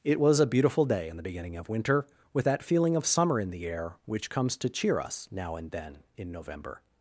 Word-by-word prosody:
It 150 +1 +2
was 150 +1 +6
a 150 - +8
beautiful 140 +5 +4
day 95 -10 -1
in 80 - -13
the - - -11
beginning 85 -2 -9
of 85 - -12
winter, 135 +6 +1 0.2
with 135 -3 -1
that 140 +1 +1
feeling 170 -1 +3
of 155 - -1
summer 170 -9 +4
in 95 - -4
the 90 -1 -9
air 85 0 -7
which 110 0 -5
comes 125 -2 -1
to 125 - -1
cheer - - 0
us - - -7
now 90 -4 -7
and 80 -1 -11
then 75 -3 -10 0.2
in 90 -2 -10
November. 75 -4 -12
110 Hz, 240 wpm, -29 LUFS, -, 0.2 s, a